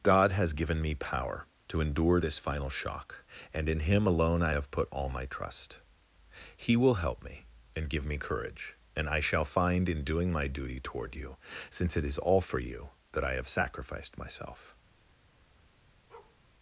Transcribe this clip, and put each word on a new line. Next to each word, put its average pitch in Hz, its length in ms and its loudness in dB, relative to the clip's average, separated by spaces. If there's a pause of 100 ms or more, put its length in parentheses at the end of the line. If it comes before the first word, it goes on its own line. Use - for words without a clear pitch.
God 98 280 8
has 92 220 2
given 80 280 0
me 78 140 0
power 64 500 -6 (220)
to 82 120 -2
endure 80 400 4
this - 220 0
final 71 300 -4
shock, - 560 -8 (280)
and 78 140 -2
in 80 140 0
Him 101 260 4
alone 85 340 4
I 80 120 2
have 71 200 -2
put - 220 0
all 69 160 -4
my 64 160 -4
trust. - 560 -10 (760)
He - 220 2
will 120 240 6
help 67 240 -2
me - 220 -16 (280)
and 78 140 -2
give 71 160 -2
me 73 140 -2
courage, - 580 -6 (180)
and 78 140 -2
I 76 120 0
shall 80 240 2
find 90 440 2
in 76 160 -2
doing 82 260 2
my 73 180 0
duty 64 320 -6
toward - 340 -8
you, 65 220 -10 (340)
since 87 260 0
it 76 80 2
is 69 140 -2
all 92 240 6
for - 160 -4
you 58 320 -8 (220)
that 67 120 0
I 65 80 -2
have 64 160 -4
sacrificed - 680 -4
myself. - 580 -12 (1800)